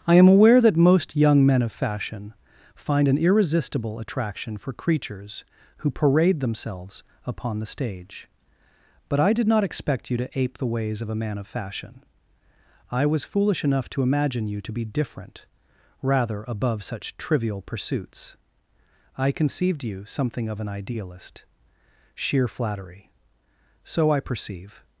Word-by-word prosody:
I 170 - +7
am 180 +1 +11
aware 215 +6 +9
that 225 -7 +5
most 175 -2 +5
young 145 -2 +6
men 135 -2 +5
of 115 -2 -2
fashion 105 +1 -5 0.4
find 145 -1 +1
an 135 +1 +3
irresistible 160 - +1
attraction 110 -1 -6
for 130 +6 -9
creatures 105 - -4 0.3
who 150 - -1
parade 155 +5 +3
themselves 110 -7 -6 0.2
upon 115 -3 -5
the 110 - -6
stage. 100 -9 -7 0.8
But 140 - 0
I 195 +7 +5
did 225 0 +1
not 220 -1 +4
expect 145 -7 -3
you 125 - -1
to 125 +1 -4
ape 130 -1 -2
the 130 - -4
ways 115 -2 -3
of 110 - -8
a 110 - -4
man 110 -2 -4
of 100 0 -10
fashion. 100 -1 -9 0.9
I 125 +4 0
was 150 -1 +1
foolish 200 -2 0
enough 135 -3 0
to 135 - -3
imagine 130 -4 0
you 105 0 -5
to 100 - -9
be 115 +1 -4
different; 125 +5 -6 0.6
rather 120 -6 0
above 115 -2 -3
such - - -7
trivial 115 -9 -2
pursuits. - - -7 0.8
I 135 +1 +2
conceived 155 +2 -1
you 100 -4 -7
something 120 -2 -3
of 110 -1 -7
an 110 - -5
idealist." 100 -3 -9 0.7
"Sheer 130 -3 +1
flattery." 100 -5 -7 0.7
"So 155 -2 +1
I 150 -2 +3
perceive. 100 -7 -7
125 Hz, 150 wpm, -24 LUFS, 105-150 Hz, 0.9 s, am